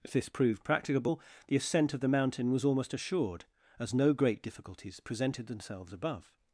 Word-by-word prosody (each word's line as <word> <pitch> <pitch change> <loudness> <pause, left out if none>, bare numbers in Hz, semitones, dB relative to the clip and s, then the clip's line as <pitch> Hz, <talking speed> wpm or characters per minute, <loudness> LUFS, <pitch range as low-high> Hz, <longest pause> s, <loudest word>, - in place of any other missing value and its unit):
If - - -13
this - - +1
proved 115 -6 +1
practicable, 155 +1 +1 0.3
the 140 - +4
ascent 150 -1 +2
of 140 - -3
the 135 - 0
mountain 130 -2 +2
was 130 0 +1
almost 135 -2 +2
assured, 105 - -2 0.3
as 120 +1 -6
no 140 +3 +6
great 130 -7 +2
difficulties 95 -4 -13
presented 125 0 -3
themselves 100 -5 -11
above. 100 - -6
130 Hz, 175 wpm, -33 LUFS, 110-140 Hz, 0.3 s, no